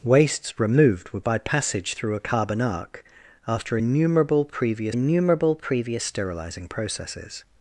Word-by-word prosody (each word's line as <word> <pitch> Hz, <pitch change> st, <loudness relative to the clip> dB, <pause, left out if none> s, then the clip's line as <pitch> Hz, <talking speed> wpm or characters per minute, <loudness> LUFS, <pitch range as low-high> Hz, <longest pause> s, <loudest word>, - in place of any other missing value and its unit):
Wastes 135 Hz, +4 st, +3 dB
removed 115 Hz, -, +4 dB
would 100 Hz, -, -7 dB
by 115 Hz, -1 st, 0 dB
passage 110 Hz, -7 st, -1 dB
through 110 Hz, -2 st, -3 dB
a -, -, -5 dB
carbon 110 Hz, 0 st, -1 dB
arc 125 Hz, -4 st, -4 dB, 0.4 s
after 115 Hz, +1 st, -2 dB
innumerable 150 Hz, +5 st, +3 dB
previous 115 Hz, -5 st, -3 dB
innumerable 160 Hz, +6 st, +3 dB
previous 120 Hz, -6 st, -3 dB
sterilizing 90 Hz, -2 st, -6 dB
processes. 110 Hz, -3 st, -7 dB
120 Hz, 125 wpm, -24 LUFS, 105-145 Hz, 0.4 s, removed